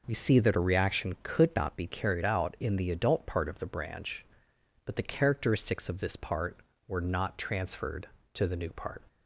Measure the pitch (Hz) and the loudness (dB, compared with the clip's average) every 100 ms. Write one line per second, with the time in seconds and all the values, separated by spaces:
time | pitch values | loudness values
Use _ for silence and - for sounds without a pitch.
0 | - 113 - 131 110 92 90 92 95 - | 0 2 6 6 6 4 4 4 2 0
1 | 95 90 - - 165 - 76 - 87 - | -4 -8 -6 4 4 4 -4 -4 -8 -2
2 | 107 87 92 104 82 - 117 95 90 85 | -2 0 0 0 -2 -4 -2 0 0 0
3 | 117 160 - - 78 - - 82 78 80 | 2 2 0 -2 -2 -6 -8 -6 -8 -10
4 | - - - _ _ _ _ _ - - | -10 -12 -16 _ _ _ _ _ -8 -6
5 | - - 143 139 127 107 - - - 92 | -8 2 2 4 2 2 0 -2 -2 -4
6 | - - - 80 87 - _ _ - 92 | -4 -4 -4 -4 -4 -8 _ _ -6 -2
7 | 87 92 92 - - 98 90 - 71 73 | 0 0 -2 -4 -6 -4 -4 -6 -6 -8
8 | - - _ - 92 87 82 - - - | -12 -20 _ -2 -2 0 -6 -8 -10 -10
9 | - _ | -18 _